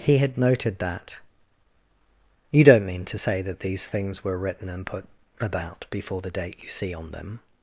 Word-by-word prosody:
He 145 -1 +5
had 135 -1 +1
noted 125 -5 +1
that. 90 -1 -6 1.3
"You 150 +1 +8
don't 120 -9 +10
mean 90 0 -7
to 105 - -6
say 95 -2 -1
that 95 -3 -7
these 95 0 -1
things 100 -2 -5
were 95 -2 -3
written 95 0 -6
and 90 +1 -10
put - - -9 0.3
about - - -5
before 95 -1 -6
the 95 0 -8
date 90 -1 -7
you - - -14
see 95 -3 -3
on 80 0 -12
them." 110 +4 -12
95 Hz, 190 wpm, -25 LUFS, 90-110 Hz, 1.3 s, don't